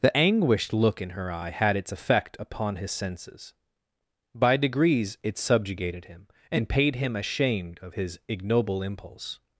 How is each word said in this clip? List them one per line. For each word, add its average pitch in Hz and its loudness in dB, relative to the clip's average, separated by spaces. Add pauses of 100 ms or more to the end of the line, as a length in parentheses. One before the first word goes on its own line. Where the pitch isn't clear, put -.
The - 4
anguished 160 4
look 110 2
in 90 -8
her 92 -6
eye 85 -6
had 101 2
its 95 -6
effect - 0
upon 104 -6
his 92 -8
senses; - -10 (800)
by 123 4
degrees 135 2
it 107 -4
subjugated 95 0
him, 87 -18 (240)
and 117 -2
paid 139 2
him 123 -2
ashamed 101 -2
of 90 -14
his 90 -6
ignoble 101 0
impulse. - -10 (200)